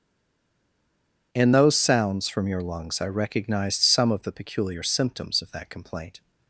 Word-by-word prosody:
In 125 0 +4
those 140 +3 +6
sounds 105 -9 +2
from 100 -3 -4
your 95 -2 -4
lungs 85 -2 -7
I 90 - -4
recognized 100 0 -3
some 120 -2 +6
of 105 -2 -4
the - - -7
peculiar 95 -4 -7
symptoms 130 +4 -1
of - - -19
that - - -13
complaint. - - -14
105 Hz, 150 wpm, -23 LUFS, 95-125 Hz, -, those